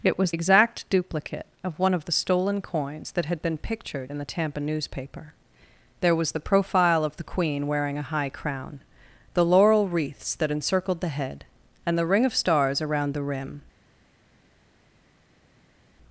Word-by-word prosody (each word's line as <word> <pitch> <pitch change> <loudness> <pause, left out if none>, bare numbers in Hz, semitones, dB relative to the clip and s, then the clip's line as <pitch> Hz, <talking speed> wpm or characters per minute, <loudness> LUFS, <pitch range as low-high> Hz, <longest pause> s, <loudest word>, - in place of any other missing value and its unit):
It - - +3
was 190 -2 +2
exact 195 +7 +4
duplicate 180 -5 -2 0.2
of 185 -4 -6
one 190 +1 +3
of 175 -5 -2
the 170 - -7
stolen 190 +4 +2
coins 155 -3 -5
that 175 - -1
had 170 -1 -4
been 165 -2 -2
pictured 145 - -7
in 145 - -6
the 145 - -5
Tampa 150 -1 -4
newspaper. 150 -1 -6 0.7
There 175 -1 +5
was 165 -2 0
the 160 - -4
profile 180 -3 +3
of 150 0 -3
the 170 - -9
queen 150 -6 -2
wearing 145 -1 -1
a 145 -2 -6
high 145 -2 -2
crown, 140 0 -7 0.5
the 175 - +4
laurel 200 +4 +6
wreaths 160 -5 -3
that 155 -2 -1
encircled 185 +4 -1
the 180 - -2
head, 135 - -6 0.4
and 170 0 0
the 170 - +1
ring 200 +7 +4
of 260 - 0
stars 140 -5 +3
around 145 -2 -1
the 145 - -3
rim. 140 0 -6
160 Hz, 165 wpm, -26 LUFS, 145-180 Hz, 0.7 s, laurel